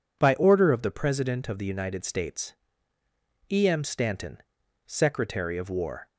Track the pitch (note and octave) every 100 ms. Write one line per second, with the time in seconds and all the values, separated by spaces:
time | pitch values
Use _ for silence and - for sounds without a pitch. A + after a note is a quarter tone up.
0 | _ _ C#3 C3 F#3 G3 F3+ A#2+ A2 -
1 | D3 C#3 B2+ B2 B2+ G2+ G2 F#2+ F#2+ F#2
2 | - F#2+ D#2+ - - _ _ _ _ _
3 | _ _ _ _ _ G3 G3 D#3+ C#3+ -
4 | A#2 G2 E2+ - _ _ _ _ _ -
5 | D3+ - A2+ G2+ E2+ F2 F#2 F#2 E2 A#1+
6 | -